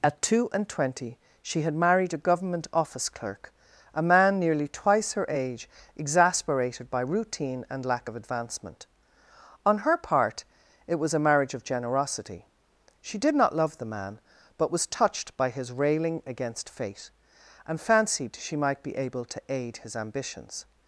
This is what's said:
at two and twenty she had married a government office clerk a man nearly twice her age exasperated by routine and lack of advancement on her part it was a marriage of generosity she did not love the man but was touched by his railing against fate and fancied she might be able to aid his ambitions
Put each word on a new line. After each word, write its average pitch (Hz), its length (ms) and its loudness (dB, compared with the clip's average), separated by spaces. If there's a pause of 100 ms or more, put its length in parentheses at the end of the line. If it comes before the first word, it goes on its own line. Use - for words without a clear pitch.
at - 200 2
two 233 280 2
and 202 160 -2
twenty 131 520 -4 (240)
she - 180 -2
had 151 140 0
married 175 380 4
a 151 100 -6
government 175 500 2
office 156 340 -2
clerk - 460 -8 (400)
a 156 80 -2
man 190 380 6
nearly 156 280 2
twice 208 460 2
her 196 160 -2
age 131 400 -4 (260)
exasperated 143 920 2
by 127 120 0
routine 135 680 -2
and 135 160 -6
lack 123 240 -2
of 110 80 -10
advancement 117 720 -8 (760)
on 214 140 4
her 311 180 2
part 127 480 2 (420)
it 170 100 0
was 151 160 0
a 151 120 2
marriage 143 280 4
of 123 120 -10
generosity 120 840 -4 (540)
she - 180 -10
did 294 160 2
not 240 220 4
love 160 220 0
the 123 60 -8
man 104 360 -8 (360)
but 160 140 2
was 170 160 0
touched - 500 -2
by 127 120 0
his 123 240 -6
railing 156 520 0
against 120 440 -8
fate - 420 -10 (560)
and 160 140 -6
fancied 220 560 0
she - 180 -8
might 143 280 0
be - 120 -8
able 127 300 -4
to - 240 -12
aid 127 300 -6
his 113 180 -12
ambitions - 680 -8 (240)